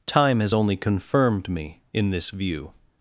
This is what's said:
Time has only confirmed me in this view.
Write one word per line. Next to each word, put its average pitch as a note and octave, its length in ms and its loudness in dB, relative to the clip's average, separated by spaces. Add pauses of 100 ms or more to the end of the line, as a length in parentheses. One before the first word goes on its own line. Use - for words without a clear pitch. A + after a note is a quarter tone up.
Time C#3 340 4
has G#2+ 140 2
only G#2+ 240 2
confirmed G#2 720 0
me D#2+ 340 -8 (120)
in G#2 180 0
this F2 200 -2
view. E2+ 420 -6 (280)